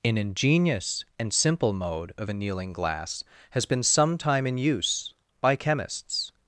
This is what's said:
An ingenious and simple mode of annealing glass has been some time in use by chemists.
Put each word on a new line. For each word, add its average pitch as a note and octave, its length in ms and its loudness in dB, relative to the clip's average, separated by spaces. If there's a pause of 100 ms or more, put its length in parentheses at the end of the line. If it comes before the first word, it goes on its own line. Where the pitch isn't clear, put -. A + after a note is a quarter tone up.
An A2+ 140 2
ingenious C3 880 0 (140)
and A2 120 -2
simple D#3 420 2
mode E2+ 440 -4
of G#2+ 140 -6
annealing G2 420 -4
glass D#2+ 540 -4 (260)
has B2+ 140 0
been B2+ 180 0
some D#3+ 340 4
time C#3 300 0
in B2+ 100 0
use B2+ 560 -2 (280)
by C3+ 160 4
chemists. - 760 -2 (160)